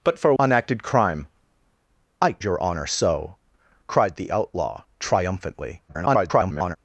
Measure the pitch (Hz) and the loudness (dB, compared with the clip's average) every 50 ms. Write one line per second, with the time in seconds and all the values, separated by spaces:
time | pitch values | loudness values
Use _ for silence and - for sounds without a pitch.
0 | _ 170 170 - - 156 139 135 139 135 127 120 - - 131 107 - - - 123 | _ -2 -2 2 2 4 4 4 4 4 4 2 2 0 -6 -6 -4 0 2 2
1 | 107 92 80 76 73 - _ _ _ _ _ _ _ _ _ _ _ _ _ _ | 2 2 -2 -4 -10 -12 _ _ _ _ _ _ _ _ _ _ _ _ _ _
2 | _ _ _ _ 180 175 92 _ - 104 90 - 85 90 85 80 73 - - - | _ _ _ _ 0 0 0 _ -4 -4 -2 -2 -2 -2 -4 -4 -6 -6 -4 0
3 | 104 90 80 71 71 87 - _ _ _ _ _ _ _ _ _ _ - - 147 | 0 0 0 -2 -6 -10 -16 _ _ _ _ _ _ _ _ _ _ 0 2 2
4 | 110 95 80 - 95 - 82 107 - - - 90 76 58 - - - _ _ _ | 2 2 -2 -8 -6 -4 -2 -2 -2 -2 -4 -4 -4 -4 -6 -10 -18 _ _ _
5 | - - 120 98 90 90 95 92 - 85 - - 73 62 90 - _ _ - 80 | -2 0 0 0 0 -2 -4 -6 -8 -12 -10 -10 -10 -12 -12 -14 _ _ -10 -4
6 | 87 - 135 107 95 78 - 123 90 95 78 76 92 90 82 _ | 0 2 2 2 2 4 2 2 2 2 -2 -4 -4 -4 -4 _